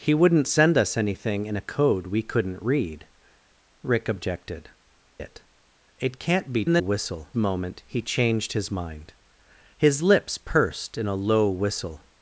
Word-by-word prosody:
"He 150 0 +3
wouldn't 165 -3 +5
send 155 0 +5
us - - +1
anything 105 0 -2
in 105 0 -5
a 100 - -4
code 95 -11 0
we 105 +4 -1
couldn't 95 -5 -3
read," 105 - -2 0.8
Rick - - 0
objected. - - -6 0.5
"It. - - -15 0.6
It 130 0 -4
can't 170 -6 -1
be 115 -4 0
in - - +1
the 170 0 +5
whistle 100 - -2
moment 95 -4 -2
he 120 - -4
changed 115 -3 0
his 105 -1 -3
mind. 80 -5 -8 0.6
His 150 -1 +4
lips 195 +2 +4
pursed - - -1
in 115 - -3
a 100 -1 -2
low 105 +1 +2
whistle. 95 -5 -3
110 Hz, 155 wpm, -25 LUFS, 95-140 Hz, 0.8 s, wouldn't